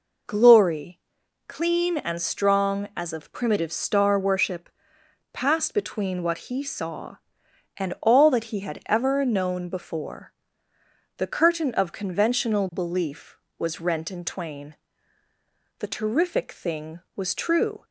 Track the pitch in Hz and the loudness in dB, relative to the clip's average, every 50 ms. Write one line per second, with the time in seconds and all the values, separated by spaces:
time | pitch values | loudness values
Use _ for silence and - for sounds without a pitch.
0 | _ _ _ _ _ - 214 208 226 240 233 220 196 175 160 151 147 170 175 _ | _ _ _ _ _ -6 0 6 10 10 10 10 8 4 0 -4 -6 -12 -16 _
1 | _ _ _ _ _ _ _ _ _ - - - 330 339 339 349 349 349 349 311 | _ _ _ _ _ _ _ _ _ -18 -8 -4 -2 0 0 0 0 0 -2 -4
2 | - - 170 175 - - - - 196 202 196 196 202 196 196 202 202 - _ - | -4 -4 -6 -6 -6 -8 -4 0 2 2 4 2 2 0 -2 -4 -6 -8 _ -8
3 | 175 170 165 156 - - - - 240 233 220 175 165 160 - - - - - 202 | -8 -6 -8 -10 -12 -14 -8 -4 0 0 0 0 0 -4 -4 -8 -4 0 2 2
4 | 202 202 202 196 185 196 190 185 - - 185 170 _ - _ _ _ _ _ _ | 4 4 2 2 2 0 0 0 0 -4 -4 -10 _ -18 _ _ _ _ _ _
5 | _ _ _ _ _ _ - - 247 269 311 320 311 - - 208 202 - - 220 | _ _ _ _ _ _ -10 -4 0 0 0 0 -2 -2 -2 -2 -2 -2 -6 -4
6 | 202 190 185 180 170 170 165 - - - 247 262 285 - - - 165 165 160 - | -2 -2 -2 -2 -2 -2 -4 -4 -6 -6 -4 -4 -4 -6 -6 -6 -6 -6 -6 -8
7 | - - - _ _ _ _ _ _ _ _ _ _ _ _ - 196 180 170 - | -10 -12 -14 _ _ _ _ _ _ _ _ _ _ _ _ -6 -6 -6 -6 0
8 | - 220 240 269 302 311 277 233 220 - 226 196 196 202 - - - - - 233 | 4 6 8 8 8 8 6 2 0 -2 -6 -4 -4 -6 -8 -8 -2 0 0 2
9 | 247 262 269 277 277 254 220 190 185 185 180 180 180 175 180 180 - - - 160 | 2 0 0 2 2 2 2 0 0 0 -2 -4 -4 -6 -6 -8 -6 -6 -6 -6
10 | 143 - - - - - _ _ _ _ _ _ _ _ _ _ _ _ _ _ | -6 -6 -10 -12 -16 -20 _ _ _ _ _ _ _ _ _ _ _ _ _ _
11 | _ _ _ - 185 185 - - 320 339 339 339 330 262 - - 190 170 - - | _ _ _ -6 -6 -4 0 2 2 2 2 2 -2 0 0 0 -2 -2 -4 -8
12 | 208 190 175 185 208 233 247 - - 233 214 208 196 185 - 185 175 170 175 185 | -6 -4 0 2 2 2 2 -2 -2 0 0 0 0 -2 -2 -4 -4 -2 0 -2
13 | 175 147 139 - - - - _ _ _ _ _ 165 165 160 - 165 175 170 156 | -2 -2 -4 -10 -18 -20 -20 _ _ _ _ _ -4 -4 -4 -2 -2 -2 -2 -2
14 | 165 - 180 175 175 - - - 170 160 147 143 143 147 151 _ _ _ _ _ | -4 -8 -8 -8 -8 -8 -8 -6 -8 -8 -8 -10 -12 -14 -16 _ _ _ _ _
15 | _ _ _ _ _ _ _ _ _ _ _ _ _ _ _ _ - 208 - - | _ _ _ _ _ _ _ _ _ _ _ _ _ _ _ _ -8 -8 -6 -4
16 | 220 214 220 285 359 349 - - 233 - - - - 180 160 151 151 156 160 175 | -4 0 2 0 0 2 0 -4 -4 -4 -20 -6 -6 -4 -4 -4 -8 -10 -12 -14
17 | _ _ _ - 190 - - - - - 330 339 233 147 - - _ _ | _ _ _ -6 -6 -6 -6 -6 -2 0 0 0 0 -2 -4 -10 _ _